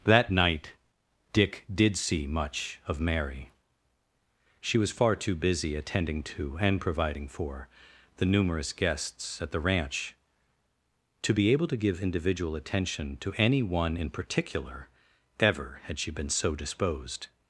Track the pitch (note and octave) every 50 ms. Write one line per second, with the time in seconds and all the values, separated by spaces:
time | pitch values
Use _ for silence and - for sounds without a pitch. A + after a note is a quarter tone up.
0 | _ G#2 A2 A#2 A#2+ - F#2+ F#2 F2+ F2 E2 D#2 - - - _ _ _ _ _
1 | _ _ _ _ _ _ - G#2+ G2+ F#2 - - - - G2 E2+ G#2+ A2 F#2+ -
2 | - - F#2 D#2+ C#2+ C#2+ D2+ D#2+ D2 D2+ - - - - - - _ - D#2 C#2+
3 | D#2+ F2 E2 D#2+ D2 C2+ C2+ C2 B1 - _ _ _ _ _ _ _ _ _ _
4 | _ _ _ _ _ _ _ _ _ _ _ _ - - - A2+ G#2 F#2+ - -
5 | B2 A2+ G2+ - - G#2+ F#2 D#2+ D#2+ F#2 F2+ E2 - D#2 D2 D2+ D2+ - - G2
6 | E2+ D2+ D#2 D#2 D2 - - - D#2 C#2 C2+ E2 G#2 G2 G2 F#2 - F#2 D#2+ E2+
7 | D#2+ D#2 C#2+ C#2+ C#2+ C#2 - - E2+ C#2+ C2+ C2+ C2+ _ _ - - - - -
8 | - _ _ - F#2+ F#2 G2 G#2 G2 F2+ E2 D#2+ D2 - - - F#2+ F2 D2+ C2+
9 | - - - - - - - - E2+ D#2 - E2 D2+ F#2 F#2+ F2+ D2 C#2 - -
10 | - - - _ _ _ _ _ _ _ _ _ _ _ _ _ _ _ _ _
11 | _ _ _ _ - - A2 G#2+ G2+ G#2 C3 C#3+ E3+ E3 C#3 A2+ G2+ G#2 F2+ F2
12 | G2+ F#2 F2 F2 D#2 F#2 F#2+ F2 F2+ D#2+ D#2 D#2 - - - G2 F#2 - - -
13 | D#2 C#2+ C#2 - - G2 - - G#2+ A#2 C#3 C#3 A#2+ F#2 F2 E2+ E2+ E2 E2 F2
14 | E2 D2 - - F2+ _ - E3+ E3 - - D#2 C2 C2 C2 C2+ - _ _ _
15 | _ _ _ _ _ _ _ - A2 G#2+ F2 C#2+ C#2 C2 - - - - E2 -
16 | - E2 D#2+ - D2+ C#2+ - - - F2 D2+ D2 C#2+ - - - G2+ F2+ D2+ C2+
17 | C2 B1+ - - - - _ _ _